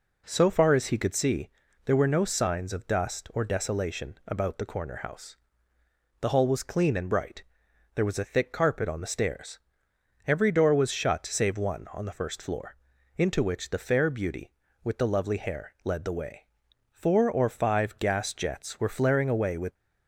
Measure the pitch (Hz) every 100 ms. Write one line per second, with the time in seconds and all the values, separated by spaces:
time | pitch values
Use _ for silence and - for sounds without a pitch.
0 | _ _ - - 180 - 160 135 - 117
1 | 98 - 139 82 - _ _ _ - 135
2 | 139 151 196 - 104 87 92 92 - 101
3 | 90 - - - 107 95 - 101 92 -
4 | 71 - - 98 95 - 104 95 78 62
5 | - - - - _ _ _ _ _ _
6 | _ _ 117 135 131 131 - 175 175 101
7 | 90 98 - - - _ _ _ _ -
8 | 104 101 98 131 - - 160 - 85 80
9 | 85 - 101 - - - _ _ _ _
10 | _ _ - 151 214 160 156 147 135 -
11 | 131 80 - - 104 98 101 65 - -
12 | 104 - 85 - - 73 - - _ _
13 | _ - 180 156 101 90 - 90 - 123
14 | 156 127 92 67 - _ _ _ 117 -
15 | 120 101 95 104 - 76 - _ 92 85
16 | 95 85 73 52 _ _ _ _ _ _
17 | 170 196 233 - 120 - 117 107 107 -
18 | 104 98 - - 85 67 - - 110 -
19 | 131 139 135 113 101 85 90 _ _ _